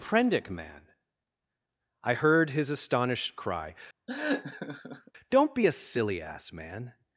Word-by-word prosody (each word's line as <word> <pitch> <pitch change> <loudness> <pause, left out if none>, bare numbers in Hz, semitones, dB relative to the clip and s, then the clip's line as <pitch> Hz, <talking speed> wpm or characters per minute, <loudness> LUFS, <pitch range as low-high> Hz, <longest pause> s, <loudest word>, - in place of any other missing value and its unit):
"Prendick, 230 - +2
man!" 80 -4 -13 1.2
I 125 - +1
heard 155 +4 +5
his 145 +1 -1
astonished 125 -4 0
cry, - - -7 1.6
"don't 275 +2 +5
be 235 -5 +4
a 160 - +5
silly 105 -9 -1
ass, 80 - -6
man!" 95 +10 -13
125 Hz, 110 wpm, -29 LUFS, -, 1.6 s, heard